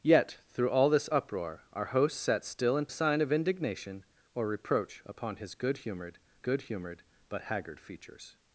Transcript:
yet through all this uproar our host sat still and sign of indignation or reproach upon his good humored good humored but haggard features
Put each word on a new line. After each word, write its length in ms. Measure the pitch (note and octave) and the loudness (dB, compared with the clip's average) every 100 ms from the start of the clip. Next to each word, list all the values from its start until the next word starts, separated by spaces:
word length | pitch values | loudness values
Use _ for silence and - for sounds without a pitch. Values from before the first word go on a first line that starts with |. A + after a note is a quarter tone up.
yet 340 | D3+ D#3+ - - _ | 8 6 4 -8 _
through 220 | - B2 | -2 2
all 180 | B2+ C#3+ | 4 6
this 200 | D3 - | 4 2
uproar 520 | D3+ - G2 E2 D#2+ _ | 0 0 -6 -6 -8 _
our 140 | G2+ G#2 | -6 0
host 340 | C3 D3+ - | 2 2 0
sat 240 | - A2 | 0 0
still 320 | - - A#2+ C#3+ | -2 0 2 2
and 120 | D3 | -2
sign 360 | - D#3+ D3+ | -2 0 2
of 100 | C#3+ | 2
indignation 720 | D#3 E3 F#3 C#3+ F#2 G2 G2 - _ _ B2 | 2 0 -2 -4 -4 -8 -12 -14 _ _ -4
or 120 | G#2+ | -2
reproach 540 | G#2 - B2+ G2 - - | -2 2 0 0 -10 -16
upon 320 | - A2+ G2 | -8 -8 -6
his 180 | G2+ - | -10 -4
good 220 | B2+ C#3 | -4 -2
humored 420 | A2+ F#2 F2 - _ _ | -6 -8 -10 -14 _ _
good 220 | - C3+ | -2 -2
humored 420 | - G#2 F2 F2 _ _ _ | -2 -8 -8 -12 _ _ _
but 140 | G2+ | -8
haggard 360 | - G#2+ E2+ D2+ | -4 -4 -4 -14
features 580 | - F2+ - - - _ _ | -14 -14 -14 -18 -20 _ _